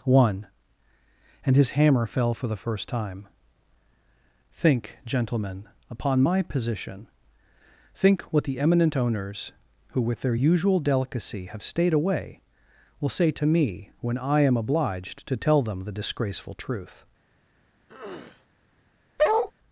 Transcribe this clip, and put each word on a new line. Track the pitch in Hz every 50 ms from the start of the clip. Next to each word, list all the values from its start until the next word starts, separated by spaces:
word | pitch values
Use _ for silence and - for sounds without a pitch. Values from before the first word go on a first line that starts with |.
| _
One," | 131 127 135 127 110 98 98 104 - _ _ _ _ _ _ _ _ _ _ _ _ _ _ _ _ _ _ -
and | 135 131
his | 139 139 -
hammer | - 147 151 151 139 123 117
fell | - - 139 120 117 117
for | - -
the | 110 92
first | - - 117 110 101 - -
time. | 131 117 107 98 92 95 98 - _ _ _ _ _ _ _ _ _ _ _ _ _ _ _ _ _ _ _ _ _ _ _ _ _
"Think, | - - 160 139 120 - - - - _
gentlemen, | - 139 127 117 - 123 113 104 98 92 98 107 - _ _ _ _
upon | 123 - - 143 135 131
my | 131 160 185 190
position, | 185 - - 135 113 117 110 - - - 98 95 113 _ _ _ _ _ _ _ _ _ _ _ _ _ _ _ _ _ _
think | - - 196 196 - - - -
what | 156 -
the | 143 131 127
eminent | 143 160 175 170 170 160 -
owners, | 139 123 120 113 104 98 98 104 - - - _ _ _ _ _ _ _
who | _ - 131
with | 117 117 120 -
their | - 131 117
usual | 117 131 156 175 170 160 202 190
delicacy | 180 139 143 139 131 131 - - 117 - - - 101 90
have | 87 - 110 -
stayed | - - - 170 180 160
away, | 147 156 196 185 113 92 92 - _ _ _ _ _ _ _ _ _ _ _ _ _
will | 143 139
say | - - 175 160
to | 156 - 151
me | 151 160 170 151 110 90 92 98 - _ _
when | - 120 120 127
I | 127 139 147 151
am | 147 135 123
obliged | 117 110 113 139 165 147 110 95 92 92 - - - -
to | - 131
tell | 110 - 156 156 147 123
them | 110 98 92 92
the | 104
disgraceful | 95 104 104 - - - 117 101 98 - - - 95
truth. | - - - 127 101 90 - - - - _ _ _ _ _ _ _ _ _ _ _ _ _ _ _ _ _ - 523 - 403 370 302 247 240 - _ _ _ _ _ _ _ _ _ _ _ _ _ _ _ _ - 587 415 440 453 480 - _ _ _ _